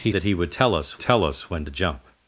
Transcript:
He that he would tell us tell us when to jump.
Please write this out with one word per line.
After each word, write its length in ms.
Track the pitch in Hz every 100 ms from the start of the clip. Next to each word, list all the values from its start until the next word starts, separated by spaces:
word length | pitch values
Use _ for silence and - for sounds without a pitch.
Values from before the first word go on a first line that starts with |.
He 80 | 117
that 100 | 98
he 100 | 95
would 180 | 90 85
tell 220 | - 127
us 280 | 85 71 -
tell 220 | - 123
us 300 | 80 76 -
when 140 | 85
to 60 | 76
jump. 300 | 69 92 73 - _